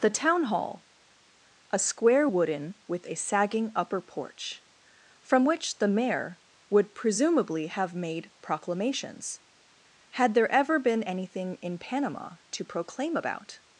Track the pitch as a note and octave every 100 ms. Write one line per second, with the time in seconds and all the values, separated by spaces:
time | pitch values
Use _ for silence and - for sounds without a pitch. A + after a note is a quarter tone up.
0 | G#3 G#3+ D4+ F4+ C4+ F3 - - _ _
1 | _ _ _ _ _ _ _ G3 - -
2 | A3+ C4 D4 F3+ D#3 D3+ D3+ - - F3
3 | - E3 - G3+ G3+ A3 A3 G#3+ F3 F#3+
4 | - - C3+ - - - _ _ _ _
5 | _ _ - C4 C4+ E4 - - G#3 G3+
6 | B3+ D3+ D3+ F3+ _ _ _ G#3 G3+ -
7 | A3+ G3+ D4+ D#4+ - D#3+ D#3 - F#3 F3
8 | E3+ E3 D#3+ _ - D#3 - F3 F3+ F3
9 | C3 - - - _ _ _ _ _ _
10 | _ - B3 A3 A3+ C4 C#4 D#4+ B3+ A3+
11 | G#3+ F#3 F#3 F#3+ F#3 F3 F3 F3 - C4
12 | B3 C#3 - E3+ _ - - E3+ E3+ -
13 | D4+ D4+ B2 - - - _